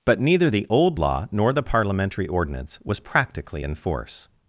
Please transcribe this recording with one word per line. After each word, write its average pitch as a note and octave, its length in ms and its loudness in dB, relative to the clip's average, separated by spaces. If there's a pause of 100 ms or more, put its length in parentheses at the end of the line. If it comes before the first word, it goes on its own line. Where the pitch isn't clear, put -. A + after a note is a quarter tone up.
But A2 140 4
neither E3 300 4
the G#2 220 2
old D3+ 300 4
law C#2+ 340 0
nor G#2+ 220 2
the C#3+ 100 0
parliamentary G2 640 0
ordinance D2 560 -4
was - 160 -4
practically - 680 -4
in D2 120 -4
force. - 540 -6 (200)